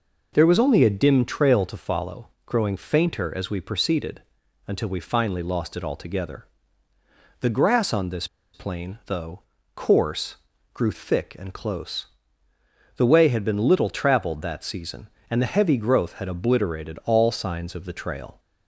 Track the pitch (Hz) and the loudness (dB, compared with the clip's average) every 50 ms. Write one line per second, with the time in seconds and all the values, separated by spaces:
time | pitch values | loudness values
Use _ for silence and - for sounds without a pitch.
0 | _ _ _ _ _ _ _ 151 156 165 175 190 247 285 254 175 127 107 101 98 | _ _ _ _ _ _ _ 4 6 6 6 4 4 4 6 6 6 4 4 4
1 | 139 143 139 131 123 - - - 151 139 127 104 92 - - 95 - - 92 85 | 4 4 6 4 2 0 0 2 4 4 4 4 2 -2 -6 -12 -6 -4 -4 -4
2 | 85 90 92 - 120 _ _ _ _ _ - 117 107 104 98 - - - - 156 | -4 -6 -10 -12 -16 _ _ _ _ _ -2 0 0 0 -2 -4 -4 0 2 2
3 | 170 170 - - 92 80 - 92 95 - 107 95 - - 107 - - - 165 143 | 2 2 -2 -2 -4 -4 -4 -6 -6 -4 -6 -6 -4 -6 -4 -4 0 0 0 -2
4 | - 78 - - _ _ _ _ _ _ _ _ _ - 101 - 117 98 95 95 | -2 -6 -10 -12 _ _ _ _ _ _ _ _ _ -8 -6 -4 -4 -4 -4 -6
5 | - - - 117 117 104 92 90 85 87 90 87 82 - - - 87 78 73 - | -4 -2 0 0 0 0 -2 -4 -2 -2 -2 -2 -4 -4 -8 -8 -6 -6 -8 -8
6 | - 85 87 95 87 78 67 - - _ _ _ _ _ _ _ _ _ _ _ | -8 -6 -4 -4 -4 -4 -10 -14 -16 _ _ _ _ _ _ _ _ _ _ _
7 | _ _ _ _ _ _ _ _ - 123 107 120 147 202 240 240 202 - - 104 | _ _ _ _ _ _ _ _ -2 0 2 2 2 4 4 2 0 0 -2 -2
8 | 95 90 90 87 - - _ _ _ _ _ - - 101 90 85 87 90 104 - | -2 -2 -4 -6 -8 -10 _ _ _ _ _ -8 -6 -6 -6 -6 -8 -10 -12 -14
9 | _ - 98 87 82 82 85 - _ _ _ _ _ _ _ - - - 202 135 | _ -6 -6 -6 -6 -10 -14 -16 _ _ _ _ _ _ _ -8 2 4 4 4
10 | 87 76 80 - - - - _ _ _ _ _ _ _ _ - 120 107 98 - | 4 0 -4 -6 -8 -10 -12 _ _ _ _ _ _ _ _ -2 -2 -2 -2 -4
11 | - - 160 - 80 _ - - 95 95 - - - 110 98 85 78 - - - | -4 -2 -2 -2 -2 _ -16 -14 -14 -12 -12 -8 -6 -6 -6 -6 -8 -8 -10 -10
12 | - _ _ _ _ _ _ _ _ _ _ _ _ _ _ _ _ _ _ - | -12 _ _ _ _ _ _ _ _ _ _ _ _ _ _ _ _ _ _ 0
13 | 127 120 151 165 165 147 123 113 101 107 101 104 110 139 185 175 120 98 - - | 4 6 6 6 6 4 4 0 -2 -2 0 0 2 2 4 2 2 -2 -2 0
14 | - 139 135 120 - 87 80 76 82 87 78 - - - - 92 82 - - 60 | 2 2 2 2 2 -2 -6 -4 -6 -8 -8 -8 -10 -10 -10 -8 -10 -10 -12 -14
15 | - - _ _ _ _ 117 120 127 117 - 196 208 175 143 120 104 113 131 117 | -16 -18 _ _ _ _ -2 -2 -2 0 0 0 2 2 2 0 2 2 2 2
16 | 87 85 - - 101 92 90 87 95 117 127 117 104 87 80 78 78 82 78 - | 0 -2 -6 -8 -6 -6 -6 -2 0 2 2 2 2 -2 -4 -6 -8 -10 -12 -8
17 | _ - 113 113 113 117 - - - 95 85 85 85 87 - 87 87 92 85 - | _ 2 2 4 4 2 0 -2 -4 -4 -4 -4 -6 -8 -8 -8 -8 -8 -10 -8
18 | - 90 73 69 64 - - _ _ _ _ _ _ | -8 -8 -8 -8 -10 -14 -16 _ _ _ _ _ _